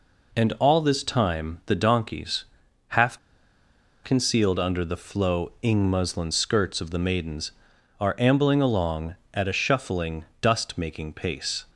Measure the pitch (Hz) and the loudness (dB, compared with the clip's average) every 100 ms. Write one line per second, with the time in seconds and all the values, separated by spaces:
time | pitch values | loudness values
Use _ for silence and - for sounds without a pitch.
0 | _ _ _ - 113 117 135 160 151 139 | _ _ _ 0 0 2 4 4 2 0
1 | - 127 98 80 80 82 - 92 107 117 | 0 0 2 0 -4 -8 -4 2 4 2
2 | 107 80 - - - _ _ _ _ - | 0 -10 -8 -8 -10 _ _ _ _ 2
3 | 120 - _ _ _ _ _ _ _ _ | 2 0 _ _ _ _ _ _ _ _
4 | - 131 - 117 101 92 90 90 85 87 | 0 0 2 2 2 2 0 -2 -2 -6
5 | - 101 95 87 87 - 120 107 98 92 | -6 0 2 0 -2 -4 0 2 2 2
6 | 90 - 82 78 - 110 92 - 82 85 | -2 -4 -4 -2 0 0 0 -4 -6 -2
7 | 92 90 80 76 - _ _ _ _ _ | 0 -2 -4 -8 -10 _ _ _ _ _
8 | 101 - 123 139 143 143 135 107 85 80 | -4 2 2 4 2 2 2 2 0 -2
9 | 82 90 _ - 95 - - 135 - 92 | -6 -10 _ -4 -2 -2 0 0 0 -4
10 | 82 80 - _ 113 113 - - 80 - | -4 -6 -10 _ 0 0 -2 -6 -6 -6
11 | 78 - 92 67 - - - | -10 -6 -6 -6 -6 -8 -10